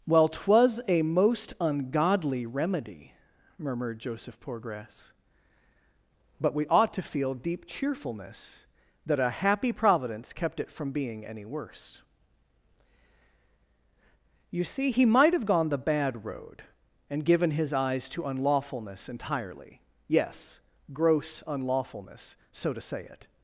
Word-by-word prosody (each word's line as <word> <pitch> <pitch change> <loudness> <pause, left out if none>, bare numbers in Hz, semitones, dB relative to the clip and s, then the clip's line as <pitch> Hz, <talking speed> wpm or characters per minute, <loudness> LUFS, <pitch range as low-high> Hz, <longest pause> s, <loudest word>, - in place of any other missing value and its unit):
"Well, 160 -1 +7
'twas 225 +8 +5
a 170 -3 +4
most 205 +7 +3
ungodly 150 -1 +1
remedy," 120 - -4 0.5
murmured 125 -5 -4
Joseph 115 -1 -9
Poorgrass; 115 -4 -10 1.3
"but - - +1
we 150 0 0
ought 225 - +6
to 185 - -4
feel 135 -4 -2
deep 170 +8 -5
cheerfulness 275 - -6 0.4
that 150 -3 +1
a 125 +2 0
happy 205 +5 +3
Providence 125 - +2
kept 165 -2 -4
it - - -5
from 145 -3 -6
being 120 -6 -4
any 110 -1 -11
worse. - - -10 2.5
You 175 0 -2
see, 270 +9 -1
he 255 +2 +5
might 270 +8 +7
have 300 -11 +1
gone 170 -6 +3
the 145 - 0
bad 135 -5 -1
road - - -11 0.5
and 145 +1 -4
given 170 0 +5
his 155 -1 -1
eyes 130 -2 -1
to 170 - -5
unlawfulness 135 -7 -2
entirely, 120 -5 -7 0.3
yes, - - -1 0.3
gross 160 +1 +2
unlawfulness, 130 -7 -5
so - - -3
to - - -10
say - - -5
it." - - -20
145 Hz, 125 wpm, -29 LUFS, 125-175 Hz, 2.5 s, Well